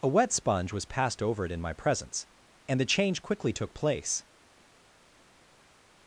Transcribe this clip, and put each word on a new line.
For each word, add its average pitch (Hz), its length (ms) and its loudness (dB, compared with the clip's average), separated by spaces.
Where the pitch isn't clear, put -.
A 139 40 2
wet 196 240 4
sponge 92 420 2
was 98 120 -4
passed - 360 -2
over 104 240 0
it 82 60 -6
in 85 100 -4
my 82 120 -4
presence, - 520 -2
and 131 120 0
the 131 60 2
change 190 360 2
quickly 151 320 -2
took - 220 -6
place. - 500 -2